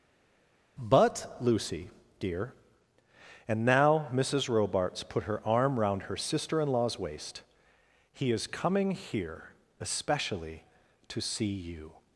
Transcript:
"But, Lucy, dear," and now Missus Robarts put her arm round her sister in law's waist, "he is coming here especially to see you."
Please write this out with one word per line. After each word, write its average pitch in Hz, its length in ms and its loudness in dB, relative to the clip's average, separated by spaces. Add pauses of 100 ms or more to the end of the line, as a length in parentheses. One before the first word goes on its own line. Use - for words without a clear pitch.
(760)
"But, 139 600 4
Lucy, 104 500 0 (300)
dear," 98 340 -4 (920)
and 113 180 0
now 143 460 6
Missus 131 360 0
Robarts 98 540 2
put - 220 -4
her 107 220 -4
arm 120 340 2
round 101 240 0
her 98 120 -6
sister - 460 -2
in 147 60 0
law's 120 320 0
waist, 76 420 -8 (720)
"he 131 180 -2
is 110 160 0
coming 196 440 0
here 85 640 -6 (260)
especially 82 840 -6 (440)
to - 140 -8
see 104 300 -2
you." 85 400 -10 (220)